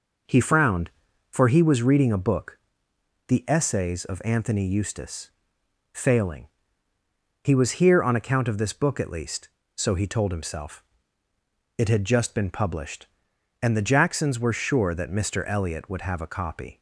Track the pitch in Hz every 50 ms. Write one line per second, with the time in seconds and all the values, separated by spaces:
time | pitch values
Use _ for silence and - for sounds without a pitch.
0 | _ _ _ _ _ - - 131 - - 160 156 151 123 95 87 85 - _ _
1 | _ _ _ _ _ _ - - 131 117 123 170 170 156 147 117 117 127 143 143
2 | 139 120 107 95 92 117 98 78 - - - _ _ _ _ _ _ _ _ _
3 | _ _ _ _ _ - 127 117 - - 143 165 160 - - 98 90 87 90 90
4 | - - 95 87 - 110 113 117 107 - 110 101 98 92 95 104 101 - - -
5 | 65 - - - - _ _ _ _ _ _ _ _ _ _ _ _ _ _ -
6 | - 139 123 117 104 90 76 64 58 _ _ _ _ _ _ _ _ _ _ _
7 | _ _ _ _ _ _ _ _ _ - 139 127 127 117 - - 175 185 180 175
8 | - 123 120 113 - - 135 131 123 117 107 101 110 98 - _ 143 143 - -
9 | - 85 85 82 71 - - - - _ _ _ _ _ _ - - 117 98 87
10 | 104 95 - 113 104 95 90 82 78 - - 78 73 76 - - _ _ _ _
11 | _ _ _ _ _ _ _ _ _ _ _ _ _ _ _ - 120 101 117 104
12 | 98 - 120 120 113 - _ 113 101 90 - - 110 90 80 80 71 - - -
13 | - _ _ _ _ _ _ _ _ _ _ _ - 117 110 110 101 - 131 143
14 | 165 165 - - 160 143 127 117 120 120 107 - - - 147 131 101 87 85 82
15 | 87 62 87 107 98 - - 101 - - 104 104 98 90 80 78 - - 95 87
16 | - 92 90 78 80 - - - 90 80 - - 64 58 - _